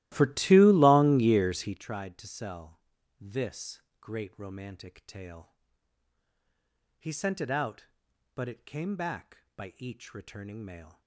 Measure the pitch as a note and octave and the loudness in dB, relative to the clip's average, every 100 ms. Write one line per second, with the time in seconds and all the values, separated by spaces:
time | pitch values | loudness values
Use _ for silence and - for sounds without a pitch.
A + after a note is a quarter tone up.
0 | _ - C3+ - - F#3+ G#3 F#3+ C#3+ C#3+ | _ 0 0 0 6 8 8 8 8 8
1 | D3 C#3 A2+ A2 F#2 F2 - F#2+ - G#2 | 6 4 4 4 2 -4 -10 -12 -12 -12
2 | F#2+ F2+ G2+ - G#2+ F2 E2 E2+ _ _ | -12 -16 -20 -14 -12 -12 -16 _ _ _
3 | _ _ G2+ A#2+ A#2 - - - _ _ | _ _ -12 -8 -8 -10 -16 -18 _ _
4 | - A2 G2 - G2 G2 G2 F#2+ F#2 - | -12 -10 -10 -12 -14 -12 -14 -16 -20 -20
5 | - G2 F2+ E2+ - _ _ _ _ _ | -20 -18 -16 -18 -20 _ _ _ _ _
6 | _ _ _ _ _ _ _ _ _ _ | _ _ _ _ _ _ _ _ _ _
7 | D#3+ D3 G3 F#3+ C3 C#3+ B2 G2+ _ _ | -12 -6 -6 -4 -4 -4 -4 -8 _ _
8 | _ _ _ - B2 A2+ - D3 F3+ F#3+ | _ _ _ -10 -8 -10 -14 -10 -6 -6
9 | E3+ G#2 _ - _ - F#2+ _ B2 A#2 | -6 -8 _ -20 _ -16 -16 _ -14 -14
10 | - G#2 - G#2+ G2+ G#2+ G2+ F2 D#2+ _ | -16 -16 -16 -16 -14 -12 -14 -16 -20 _